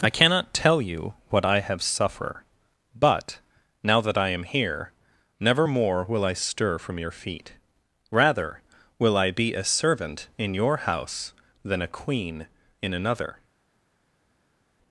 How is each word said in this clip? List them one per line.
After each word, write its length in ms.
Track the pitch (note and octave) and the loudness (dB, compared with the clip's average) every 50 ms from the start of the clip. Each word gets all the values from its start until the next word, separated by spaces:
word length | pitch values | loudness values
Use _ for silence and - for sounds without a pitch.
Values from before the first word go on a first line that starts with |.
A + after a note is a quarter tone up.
| F3+ | 2
I 60 | - | 2
cannot 440 | - - E3 E3 F3+ F#3 - - - | 4 6 6 6 6 2 0 -4 -6
tell 280 | - - D#3 E3 D#3 | 2 4 4 4 4
you 320 | A#2 F2+ E2+ E2 E2 G#2 - _ _ _ | 0 -4 -4 -6 -6 -8 -12 _ _ _
what 160 | - G2+ - | 0 2 4
I 140 | F#2+ G2+ G2+ | 4 2 2
have 240 | G2 - G2 F2 - | 2 -2 -4 -4 -2
suffer, 600 | - - - A2 G2 - - - - - - _ _ _ _ _ _ _ _ _ _ _ | -4 0 0 0 -2 -2 -6 -8 -8 -10 -12 _ _ _ _ _ _ _ _ _ _ _
but, 420 | A#2 C#3 D3 G#2 - - - - - _ _ _ _ _ _ _ _ - | 2 4 4 4 2 -2 -10 -18 -18 _ _ _ _ _ _ _ _ 2
now 180 | G#2+ G#2+ A#2 | 4 4 4
that 160 | G#2 G#2+ G2+ | 4 2 0
I 120 | G#2 G2 F#2+ | 2 0 0
am 140 | F2+ F2 F2 | 0 -4 -6
here, 500 | - - C#3 A#2 F2+ D2+ D2+ - - _ _ _ _ _ _ _ _ _ _ | -4 -4 -2 -2 -2 -4 -6 -10 -12 _ _ _ _ _ _ _ _ _ _
never 280 | G2+ A#2 B2+ C#3+ D#3+ | 2 2 4 4 2
more 400 | D3+ C#3 B2+ A2+ G2 F2+ F2+ F2+ | 2 2 2 2 2 2 0 0
will 180 | F#2+ A#2 G#2+ G2 | 0 0 0 0
I 100 | F#2 F2+ | 0 0
stir 460 | - - - - - A2+ G2+ E2+ D#2+ | -2 -4 -6 -2 -2 0 0 -2 -4
from 200 | - - F2+ E2+ | -6 -8 -8 -6
your 120 | E2 E2+ | -6 -8
feet. 440 | - - - G2+ E2+ - - - - _ _ _ _ _ _ _ _ _ _ _ | -10 -10 -10 -10 -10 -10 -14 -20 -20 _ _ _ _ _ _ _ _ _ _ _
Rather 520 | A2 A2+ C#3 D3+ C#3 A2+ E2 D#2 - - _ _ _ - _ _ _ | 2 4 4 4 2 0 -4 -6 -8 -14 _ _ _ -20 _ _ _
will 200 | _ A#2+ A2+ G#2 | _ 2 2 4
I 140 | G2 F#2+ F#2+ | 4 2 2
be 220 | F2+ A2+ A#2 A#2 - | 0 0 -2 -2 -2
a 120 | F#2+ F#2+ | -2 -2
servant 640 | - - - - D#3+ E3 - F2+ D2+ D2 - - - _ | -2 -2 0 2 0 0 0 -4 -8 -8 -12 -14 -16 _
in 180 | - A2 G2+ F#2+ | -6 -4 -2 0
your 220 | F#2+ A2 C3+ D3+ | 0 0 0 0
house 560 | D3 - - F2 D2 B1+ - - - - - _ _ _ _ _ _ _ | 0 -2 -2 -2 -2 -4 -8 -10 -10 -10 -12 _ _ _ _ _ _ _
than 160 | G2 G2 F2+ | -2 -2 -2
a 60 | F2 | -2
queen 600 | E2 - - - - C#3 A#2+ F#2+ E2+ D#2+ D#2 D#2+ - _ _ _ _ _ _ | -4 -6 -10 -6 -4 -4 -4 -4 -6 -8 -10 -14 -16 _ _ _ _ _ _
in 120 | - F#2+ F2+ | -6 -4 -4
another. 460 | F2 F#2+ A2+ A#2+ - D#2 - - _ _ _ _ _ _ _ _ _ _ _ _ _ _ _ _ _ _ _ _ _ _ _ _ _ _ _ _ _ _ _ | -2 -2 -2 -2 -2 -4 -8 -8 _ _ _ _ _ _ _ _ _ _ _ _ _ _ _ _ _ _ _ _ _ _ _ _ _ _ _ _ _ _ _